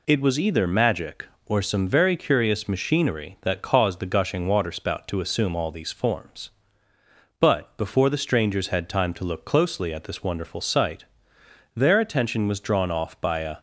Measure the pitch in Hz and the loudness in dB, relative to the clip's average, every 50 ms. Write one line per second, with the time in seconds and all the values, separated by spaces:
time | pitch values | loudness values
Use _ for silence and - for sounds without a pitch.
0 | _ - 151 139 135 139 127 143 180 214 175 120 92 85 90 107 117 117 101 - | _ 2 2 4 4 2 2 2 0 2 2 2 2 2 2 4 4 4 2 0
1 | 82 76 - _ - - _ _ _ - 107 104 95 - - 98 95 95 117 151 | -4 -8 -10 _ -20 -20 _ _ _ -2 -2 0 0 0 -2 -2 0 2 2 2
2 | 180 190 180 170 - - 143 127 117 110 107 - - - 98 92 - - 160 170 | 2 2 0 -2 0 2 2 4 4 2 0 0 -2 -4 -4 -4 0 0 2 2
3 | 170 123 80 78 73 80 - _ - 107 92 - - - - 131 113 101 92 90 | 2 0 -2 -4 -10 -12 -16 _ -4 -4 -2 -2 0 2 4 4 4 2 0 -4
4 | - 92 - 101 92 - - 90 87 92 101 104 92 87 82 - _ - 80 - | -6 0 0 0 0 0 -4 -2 0 2 2 2 0 -2 -8 -4 _ -4 -4 -4
5 | _ - 104 95 87 - - - 110 90 85 85 82 80 80 82 78 - - - | _ -6 -4 -4 -4 -2 -2 -2 -2 0 -2 -2 -4 -6 -6 -8 -10 -12 -8 -2
6 | - 120 92 - - - _ - - - _ _ _ _ _ _ _ _ _ _ | -2 -2 -2 -4 -8 -18 _ -18 -18 -18 _ _ _ _ _ _ _ _ _ _
7 | _ _ _ _ _ _ _ _ - 156 107 76 - _ _ - 107 98 - 131 | _ _ _ _ _ _ _ _ 4 4 4 2 -2 _ _ -6 -6 0 2 2
8 | 135 139 143 139 - - 127 117 110 104 98 98 92 - - 90 85 - - 98 | 2 4 2 -2 -2 0 2 2 2 2 0 -2 -2 -2 -2 -4 -4 -2 -2 0
9 | 92 90 87 - 95 87 82 - _ - - 147 175 170 - - 92 82 80 78 | 0 0 -2 -4 -4 -4 -4 -6 _ 0 2 2 2 0 -2 -6 -4 -4 -4 -6
10 | - - - - - 92 85 82 82 - - - - - - 143 113 82 80 - | -8 -10 -12 -6 -4 -4 -4 -4 -8 -8 -10 -8 -6 -2 0 0 0 0 -4 -12
11 | - _ _ _ _ _ _ _ _ - - _ _ _ _ 113 127 156 190 220 | -18 _ _ _ _ _ _ _ _ -20 -20 _ _ _ _ 0 2 4 4 4
12 | 226 220 - 139 120 110 - 113 104 101 104 98 - - 107 95 92 90 85 80 | 2 0 0 -2 -2 0 0 -2 0 0 -2 -4 -2 0 0 2 2 0 0 -2
13 | 80 - - _ - 85 82 80 80 78 78 - | -2 -4 -6 _ -2 -2 -2 -2 -4 -6 -8 -8